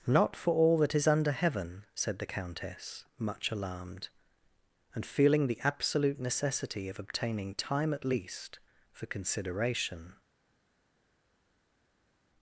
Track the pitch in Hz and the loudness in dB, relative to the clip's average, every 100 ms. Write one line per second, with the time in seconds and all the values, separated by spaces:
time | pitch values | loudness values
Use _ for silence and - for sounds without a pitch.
0 | - 143 208 - - 165 160 165 147 151 | 6 4 4 2 2 6 6 6 4 4
1 | 151 151 147 131 175 120 85 90 - - | 4 4 2 2 0 0 -4 -8 -14 -4
2 | - 95 98 - 90 87 92 98 - - | -4 -2 -4 -4 -4 -6 -8 -8 -12 -14
3 | - _ 107 98 - 107 95 90 90 92 | -18 _ -4 -4 -4 -4 -4 -6 -8 -10
4 | - _ _ _ _ _ _ _ _ - | -14 _ _ _ _ _ _ _ _ -8
5 | - - 143 151 135 117 143 - - 147 | -4 4 4 6 2 0 -2 0 -2 2
6 | 143 143 127 - 143 - 131 104 95 92 | 0 0 -4 -2 -2 -2 -4 -6 -6 -8
7 | 98 - 117 107 98 98 - 143 156 143 | -10 -4 -2 -2 -4 -6 -2 -2 0 -2
8 | 131 120 87 - - - _ _ _ - | 0 -2 -2 -14 -14 -18 _ _ _ -12
9 | - 101 95 - 92 90 120 117 - 85 | -8 -6 -4 -2 -2 0 0 0 -4 -6
10 | 82 - _ _ _ _ _ _ _ _ | -14 -20 _ _ _ _ _ _ _ _
11 | _ _ _ _ _ _ _ _ _ _ | _ _ _ _ _ _ _ _ _ _
12 | _ _ _ _ | _ _ _ _